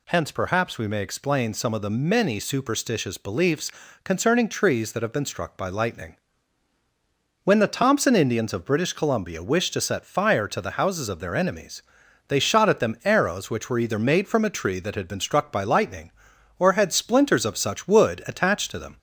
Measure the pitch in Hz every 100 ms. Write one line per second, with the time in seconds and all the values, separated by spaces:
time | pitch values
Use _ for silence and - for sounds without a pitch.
0 | - 175 151 - 101 180 180 - 107 107
1 | 98 - 139 139 113 104 120 110 101 110
2 | 151 233 185 104 - 139 135 110 - 113
3 | 101 87 98 113 180 147 - - - -
4 | - 185 226 240 226 - 202 120 110 117
5 | 113 147 139 - 82 - 92 98 117 95
6 | 80 - _ _ _ _ _ _ _ _
7 | _ _ _ _ - 214 196 - 247 285
8 | 285 226 135 117 110 98 - 147 180 -
9 | 156 123 85 80 92 165 - 131 - 95
10 | - - 214 147 101 - 92 - 165 180
11 | 110 85 90 110 185 82 - - _ _
12 | _ _ _ 139 - 220 208 151 117 110
13 | 196 214 104 90 - 113 - 120 117 107
14 | 117 170 202 226 214 - 101 92 98 104
15 | 92 98 - 147 - 104 98 170 220 87
16 | 78 _ - _ _ _ 185 185 190 -
17 | - 247 285 139 107 - 104 98 - 214
18 | 107 85 - - 180 202 - 95 78 71